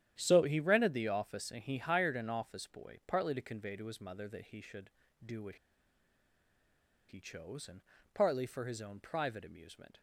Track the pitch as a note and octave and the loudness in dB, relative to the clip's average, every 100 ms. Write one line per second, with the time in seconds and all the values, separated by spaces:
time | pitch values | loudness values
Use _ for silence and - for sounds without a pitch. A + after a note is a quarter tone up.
0 | _ - - F3+ D3 D#3 D#3 A3 A3+ B2+ | _ -6 8 10 10 2 6 6 6 2
1 | A2 G2+ G#2+ G#2 - A#2 C3+ C3 D#3+ F3 | 2 0 -2 -8 -8 -8 -4 -4 2 2
2 | F3 B2+ A2+ A2+ A2 G2 - - - - | 2 0 -2 -4 -4 -10 -12 -14 -16 -16
3 | - F3+ E3 C3 - A2 G2+ G2 A2 G#2+ | -2 0 2 -2 -4 -8 -6 -6 -8 -8
4 | F#2+ F#2 G#2 G#2 - A2 - G#2 G2 _ | -10 -10 -10 -10 -12 -14 -12 -14 -16 _
5 | _ _ A#2 A2+ G2+ - _ _ _ _ | _ _ -10 -8 -8 -12 _ _ _ _
6 | _ _ _ _ _ _ _ _ _ _ | _ _ _ _ _ _ _ _ _ _
7 | _ F#2+ - F2+ E2 C3+ - F#2 _ - | _ -14 -12 -12 -10 -10 -12 -16 _ -20
8 | _ - G3 B2+ B2+ - A#2+ A2+ G#2 G2+ | _ 4 4 4 -2 -4 -6 -6 -8 -12
9 | - D#3+ C#3+ G#2+ F2 E2 D#2+ - - - | -6 -2 -2 -4 -12 -16 -18 -18 -20 -20